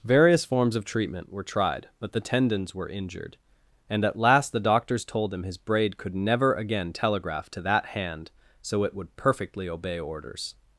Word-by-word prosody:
Various 160 Hz, +7 st, +7 dB
forms 125 Hz, -5 st, +2 dB
of 115 Hz, -, -1 dB
treatment 95 Hz, -5 st, -4 dB
were 100 Hz, 0 st, -8 dB
tried, -, -, -1 dB
but -, -, -9 dB
the -, -, +1 dB
tendons 110 Hz, -8 st, 0 dB
were 95 Hz, -2 st, -7 dB
injured, 95 Hz, -3 st, -9 dB, 0.5 s
and 105 Hz, 0 st, 0 dB
at 105 Hz, -, +1 dB
last 135 Hz, +5 st, +6 dB
the 115 Hz, -, 0 dB
doctors 115 Hz, +1 st, +2 dB
told 105 Hz, -3 st, -3 dB
him 90 Hz, -1 st, -6 dB
his 95 Hz, -1 st, -8 dB
braid 110 Hz, 0 st, 0 dB
could 95 Hz, -2 st, -8 dB
never 120 Hz, +7 st, +3 dB
again 105 Hz, -5 st, -3 dB
telegraph 90 Hz, -5 st, -2 dB
to -, -, -10 dB
that -, -, +2 dB
hand 85 Hz, -5 st, -6 dB, 0.3 s
so 100 Hz, -1 st, -1 dB
it -, -, -2 dB
would 95 Hz, -4 st, -11 dB
perfectly 130 Hz, -8 st, -1 dB
obey 85 Hz, +1 st, -6 dB
orders. 80 Hz, -2 st, -8 dB
105 Hz, 185 wpm, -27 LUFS, 95-115 Hz, 0.5 s, Various